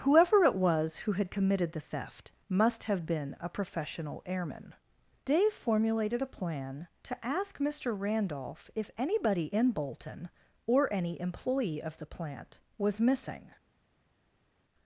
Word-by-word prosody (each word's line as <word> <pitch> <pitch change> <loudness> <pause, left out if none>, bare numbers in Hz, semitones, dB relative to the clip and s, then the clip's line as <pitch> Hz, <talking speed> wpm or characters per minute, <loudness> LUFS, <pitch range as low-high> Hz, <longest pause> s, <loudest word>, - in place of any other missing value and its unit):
Whoever 345 +8 +8
it - - +6
was 160 -4 +2
who 210 - -1
had 195 -1 -1
committed 195 -4 +1
the 155 -4 -7
theft - - -8 0.2
must 225 +5 +3
have 195 -6 0
been 155 -4 -3
a 175 - -5
professional 165 -5 -5
airman. 180 -2 -5 0.5
Dave 365 +10 +4
formulated 225 - +1
a 265 - -8
plan 150 -3 -5 0.2
to 250 -1 -7
ask 375 - -2
Mister 290 -4 -1
Randolph 200 -9 -3
if 215 -2 -4
anybody 220 - +1
in 240 +4 +4
Bolton, 155 - -7 0.4
or 265 +1 +4
any 175 -3 -2
employee 180 - -2
of 160 -1 -7
the 155 - -11
plant 150 -4 -10 0.2
was 205 0 0
missing. 260 +3 +1
200 Hz, 135 wpm, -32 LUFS, 170-245 Hz, 0.5 s, Whoever